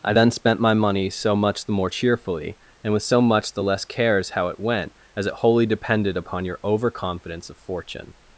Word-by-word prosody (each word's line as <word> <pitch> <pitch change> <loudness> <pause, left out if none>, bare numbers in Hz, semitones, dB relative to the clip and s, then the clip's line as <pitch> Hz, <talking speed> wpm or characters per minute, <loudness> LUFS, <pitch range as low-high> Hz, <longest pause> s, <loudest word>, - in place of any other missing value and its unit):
I 105 - +1
then 115 +2 +6
spent 115 -1 +1
my 110 -1 +5
money 100 -3 +2
so 105 +1 0
much 105 0 0
the 105 - -3
more 95 -2 0
cheerfully, 120 +2 -2 0.3
and 105 - -1
with 105 0 +1
so 120 +1 +4
much 110 -3 +3
the 100 - -4
less 95 0 -1
cares 115 -6 +1
how 90 - -1
it - - -9
went, 110 -4 -2 0.2
as - - -2
it - - -3
wholly 115 0 +4
depended 105 -2 0
upon 90 +1 -5
your 90 - -7
overconfidence 95 -6 -3
of - - -19
fortune. - - -10
105 Hz, 210 wpm, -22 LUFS, 95-115 Hz, 0.3 s, then